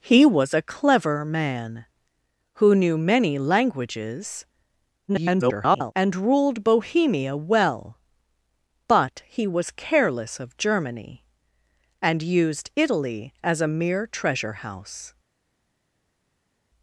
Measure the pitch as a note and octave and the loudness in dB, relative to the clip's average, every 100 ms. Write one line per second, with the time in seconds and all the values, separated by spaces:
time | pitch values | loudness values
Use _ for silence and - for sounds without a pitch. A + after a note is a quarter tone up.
0 | - B3 D4 E3 C3+ D#3 - - C#4+ B3+ | 6 8 8 6 2 -2 -4 -2 2 2
1 | D#3+ D3 D3+ D#3+ D3+ B2 A2+ A2+ A2 _ | 2 -4 -4 -4 -4 -4 -10 -14 -20 _
2 | _ _ _ _ _ - G#3 G3 F3+ D#3+ | _ _ _ _ _ 2 6 6 4 0
3 | E3 B3 F#3+ C#3+ C#3 G3 B3+ C#3+ A#2+ A2+ | 2 2 2 0 0 2 0 -4 -8 -8
4 | G#2+ B2+ G#3+ - - _ _ _ _ _ | -10 -10 -12 -16 -18 _ _ _ _ _
5 | - F#3+ E3+ F#3 - G#2 B2+ F#3+ C3 F#3+ | -4 -2 0 2 0 0 0 0 0 0
6 | G3 F3+ G3+ C#4 C#4+ A3+ A3 A3+ - E4+ | -2 0 0 2 2 0 2 2 2 0
7 | D#4+ D#3 C3+ C#3+ D#3+ A3 F3+ A#2 - - | 0 0 -2 -6 0 2 2 -2 -12 -20
8 | _ _ _ _ _ _ _ _ - G#3+ | _ _ _ _ _ _ _ _ 2 2
9 | C3 - _ - G#3 F3 F3 - - D#4 | 2 -6 _ -4 -2 -2 -4 -10 0 2
10 | G#3 A#2+ A2+ - B2 _ G#3 G#3 C3 A#2+ | 2 -2 -8 -10 -14 _ -2 0 -2 -8
11 | - B2 _ _ _ _ _ _ _ _ | -14 -18 _ _ _ _ _ _ _ _
12 | E3+ E3 D#3+ F3+ D#3+ D3 - - D#4 F#3 | -2 -2 0 2 2 -2 -6 -2 0 0
13 | C3 A2 A2+ _ E3+ E3 D#3 D#3 E3+ F#3 | -2 -6 -12 _ -4 0 -2 0 -2 -4
14 | A3+ - E3 C3 G#2+ G#2+ A2+ F#2+ - - | -6 -4 -4 -4 -6 -10 -12 -12 -16 -18
15 | - _ _ _ _ _ _ _ _ _ | -18 _ _ _ _ _ _ _ _ _
16 | _ _ _ _ _ _ _ _ | _ _ _ _ _ _ _ _